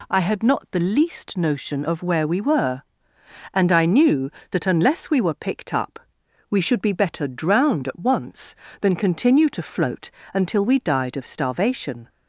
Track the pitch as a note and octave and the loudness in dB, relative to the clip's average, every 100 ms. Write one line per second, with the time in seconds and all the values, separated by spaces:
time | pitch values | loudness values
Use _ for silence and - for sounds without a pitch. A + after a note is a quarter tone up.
0 | - F#3+ F3 G#3+ A3+ C#4 - F3+ F3+ A3+ | -2 -2 0 0 2 0 -2 -2 0 2
1 | E4 - - F#3 E3 C#3+ - C#3 D3 E3 | 0 -2 -8 -2 0 -2 -4 -4 -2 -2
2 | F3+ E3+ D#3 F3+ A3+ D4+ C3+ B2+ _ _ | 0 0 0 0 0 0 0 -4 _ _
3 | _ _ _ - - F#3+ F3+ E3+ E3 A3 | _ _ _ -20 -4 0 4 4 4 4
4 | D#4+ C#3 C3+ - - E3+ F#3+ E3+ G3+ E4 | 4 2 -2 -10 -6 -2 2 4 2 0
5 | - C#4+ F#3 D3 - - - C#3 - - | 0 0 0 -2 -6 -6 -4 -4 -4 -12
6 | _ _ _ _ _ G3+ - A3+ G#3+ F#3 | _ _ _ _ _ -2 0 0 0 0
7 | G3 - D3 B2+ D#3+ G#3+ D4 E3+ B2+ - | -2 -2 -6 -4 0 2 2 0 -4 -4
8 | G#3 A3+ A#2+ - - - - - G3+ F3+ | -2 -2 -4 -12 -14 -16 -20 -2 0 2
9 | G3 E3+ B3 C4+ D#4 - - - C3+ - | 0 2 4 4 4 0 -6 -2 -2 -2
10 | - _ - G3 F3+ G#3 G3+ C4 - C3+ | -14 _ -6 -2 0 0 2 0 2 0
11 | B2+ C3+ - - C3+ B2 A3 B3 - A#2+ | -2 -6 -10 -4 -4 0 -2 -2 -8 -8
12 | A#2 _ | -14 _